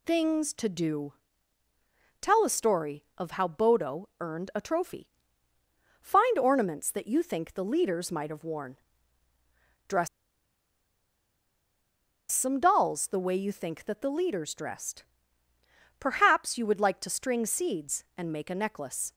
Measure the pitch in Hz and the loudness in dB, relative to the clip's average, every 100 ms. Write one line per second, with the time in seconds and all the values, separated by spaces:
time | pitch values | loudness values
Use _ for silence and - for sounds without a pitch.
0 | - 330 320 311 302 - 220 170 160 151 | 2 2 2 0 -2 -4 -4 -2 -2 -2
1 | 143 _ _ _ _ _ _ _ _ _ | -6 _ _ _ _ _ _ _ _ _
2 | _ _ - 440 359 - 226 180 151 147 | _ _ 4 4 4 2 2 2 0 -8
3 | _ - 175 - 180 156 220 233 147 151 | _ -10 -8 -2 -2 4 4 4 2 -6
4 | 202 _ 170 160 185 208 - 320 370 - | -12 _ -6 -6 -6 -8 -2 -2 -2 -10
5 | - _ _ _ _ _ _ _ _ _ | -16 _ _ _ _ _ _ _ _ _
6 | - 381 494 381 254 277 196 151 - 202 | 4 4 6 4 4 4 2 -2 -6 -6
7 | 196 277 349 175 165 - 190 311 330 139 | -2 -2 0 -4 -4 -6 -2 0 0 -2
8 | - 160 151 151 165 151 131 135 _ _ | -4 -6 -6 -8 -6 -6 -8 -14 _ _
9 | _ _ _ _ _ _ _ _ _ 190 | _ _ _ _ _ _ _ _ _ -2
10 | 170 _ _ _ _ _ _ _ _ _ | -2 _ _ _ _ _ _ _ _ _
11 | _ _ _ _ _ _ _ _ _ _ | _ _ _ _ _ _ _ _ _ _
12 | _ _ - - 262 269 349 392 175 151 | _ _ -6 -2 -2 4 4 6 2 0
13 | - 196 185 190 196 202 175 156 - 208 | -2 -2 0 0 -2 -4 -6 -6 -8 -4
14 | 277 294 370 196 151 - 127 98 - - | -4 -2 -2 -2 -6 -8 -8 -8 -10 -12
15 | _ _ _ _ _ _ _ _ _ _ | _ _ _ _ _ _ _ _ _ _
16 | 269 - 403 330 - - 214 208 202 185 | -6 4 6 6 0 -4 0 4 2 2
17 | 185 - 180 240 220 - 359 170 147 - | -6 -6 -2 -2 0 -2 -2 -2 -4 -8
18 | _ - 170 156 147 185 214 - 135 - | _ -8 -4 -4 -4 -4 -4 -6 -10 -8
19 | - | -8